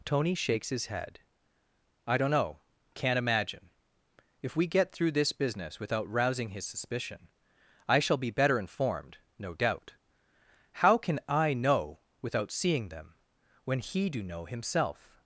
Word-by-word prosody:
Tony 150 +5 +2
shakes 115 -10 0
his 125 -3 -2
head. - - -8 0.9
"I 120 +1 +4
don't 135 +2 +1
know. 150 -1 +1 0.3
Can't 125 -1 +2
Imagine. 115 -5 0 0.7
If 130 - -7
we 170 +3 +3
get 190 +2 +3
through 165 -1 +1
this 150 -1 +3
business 110 -10 -4
without 110 0 -3
rousing 120 +1 +1
his 95 -2 -7
suspicion, - - -6 0.6
I - - +7
shall 145 - +3
be 125 -3 -3
better 140 0 +4
informed, 100 -6 -4 0.2
no - - -9
doubt. - - -1 0.8
How 220 - +7
can 175 -11 -2
I 150 +1 +3
know 120 - +1 0.2
without - - -2
seeing 150 - 0
them, 80 -1 -15 0.5
when 130 0 0
he 190 +10 -1
do 120 - -5
know 85 -2 -9
himself? 115 +6 -3
130 Hz, 150 wpm, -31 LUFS, 110-150 Hz, 0.9 s, I